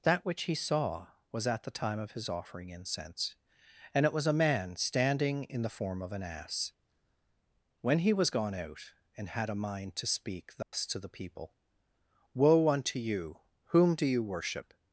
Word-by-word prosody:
That 170 +2 +4
which 175 -2 -2
he 165 - -1
saw 150 -1 -1 0.2
was 115 +1 -3
at 115 -2 0
the - - -8
time 105 -1 -3
of 110 0 -7
his 115 -1 -6
offering 90 +1 -7
incense, 90 +1 -4 0.6
and 140 +1 +5
it 150 - +4
was 155 0 0
a 155 - +5
man 145 - +3
standing 140 - +2
in 125 -3 -5
the 115 - -1
form 95 -4 -5
of 90 - -8
an 100 -2 -6
ass. 80 -4 -4 1.1
When 140 +7 +4
he 215 +6 +5
was 185 -4 +4
gone 105 -2 0
out, 80 -4 -10 0.2
and 100 -3 -8
had 110 -2 -3
a 110 - -3
mind 100 -2 -6
to - - -2
speak 90 -4 -2
thus - - -4
to - - -2
the - - -12
people, - - -12 0.8
Woe 155 +4 +8
unto 140 -2 +1
you, 100 -9 -4 0.2
whom 170 -1 +6
do 155 - +1
you 125 -4 +3
worship? 100 -4 -5
115 Hz, 185 wpm, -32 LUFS, 95-150 Hz, 1.1 s, Woe